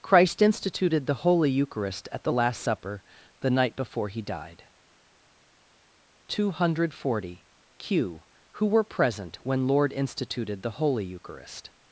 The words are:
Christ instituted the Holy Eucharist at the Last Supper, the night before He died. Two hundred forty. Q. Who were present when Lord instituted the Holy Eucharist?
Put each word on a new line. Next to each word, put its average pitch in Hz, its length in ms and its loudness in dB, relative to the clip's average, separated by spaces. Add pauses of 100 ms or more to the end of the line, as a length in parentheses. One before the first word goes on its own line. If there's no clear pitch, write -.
Christ 180 400 6
instituted 180 640 2
the 131 160 -2
Holy 170 300 4
Eucharist 113 600 -2
at - 120 -8
the 151 100 0
Last 120 300 0
Supper, 104 420 -4 (380)
the 135 80 0
night 127 260 2
before 117 320 -4
He 107 140 -8
died. 82 420 -10 (1600)
Two 208 220 0
hundred 165 420 0
forty. 95 520 -6 (320)
Q. 101 460 -2 (300)
Who 214 140 -2
were 214 180 2
present 104 600 -2
when 131 220 0
Lord 139 240 2
instituted 117 720 -6
the 113 160 -6
Holy 135 260 0
Eucharist? - 680 -14 (220)